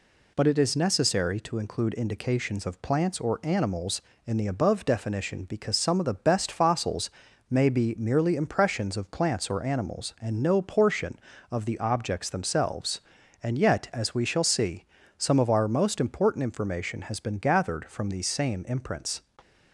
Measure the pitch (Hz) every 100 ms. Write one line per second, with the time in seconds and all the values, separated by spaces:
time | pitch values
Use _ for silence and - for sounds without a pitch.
0 | _ _ _ - 147 147 135 139 180 -
1 | 131 101 87 104 - 113 107 - 113 -
2 | 110 104 - 123 - 101 92 - - 143
3 | 185 - 117 110 151 180 120 87 92 -
4 | _ _ - 113 104 92 175 214 - 113
5 | 107 101 - 95 92 107 - 104 - 185
6 | 151 101 156 190 - - 165 175 - 80
7 | - - - _ _ 127 139 123 113 113
8 | 110 139 170 147 151 - 196 - 98 104
9 | 98 - 165 113 - 98 127 139 87 -
10 | - - 113 110 151 196 185 - 214 -
11 | - - - - - 117 107 113 113 120
12 | - 90 - 92 - 160 127 87 - -
13 | _ _ _ _ 117 120 208 107 - 127
14 | - 123 117 170 160 - 101 85 _ _
15 | - _ - 139 117 110 107 120 208 -
16 | 117 - 208 - 127 - 101 87 - 101
17 | 92 - 110 104 139 180 180 82 - -
18 | 104 95 95 - 139 95 - 131 - 80
19 | - - _ - _ _ _